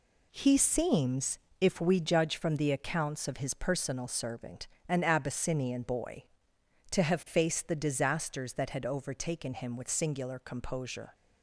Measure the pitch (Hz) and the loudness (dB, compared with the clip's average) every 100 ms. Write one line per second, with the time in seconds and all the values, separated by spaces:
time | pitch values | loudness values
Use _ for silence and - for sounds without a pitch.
0 | _ _ _ - 277 277 - - 349 208 | _ _ _ 2 4 6 6 4 4 4
1 | 127 131 - - _ _ 185 - 170 190 | 2 0 -2 -6 _ _ 2 4 4 4
2 | 156 165 160 - 165 147 147 139 - 175 | 4 4 2 0 0 2 2 0 -2 -2
3 | 147 147 - 127 135 - - 175 - 127 | -2 -2 -6 -4 -6 -2 0 0 -2 -4
4 | 123 - 120 117 - - - _ - 175 | -4 -4 -4 -8 -12 -14 -16 _ -2 0
5 | 165 156 131 - - 156 127 123 120 123 | 4 2 2 -2 0 0 0 -2 -2 -4
6 | - - - _ _ _ _ _ - - | -4 -12 -18 _ _ _ _ _ -2 0
7 | 156 175 - 175 165 - - 156 151 131 | 2 0 2 2 2 0 -2 -2 0 2
8 | 135 156 - 143 127 - - 143 123 139 | 2 2 -4 -6 -6 -4 -4 -2 -4 -4
9 | 135 127 - 170 131 - 123 120 127 - | -6 -6 -4 -4 -6 -6 -6 -6 -4 -2
10 | 160 135 127 127 - 123 - 131 127 - | 0 -2 -4 -8 -8 -8 -4 -6 -6 -10
11 | 110 _ _ _ | -12 _ _ _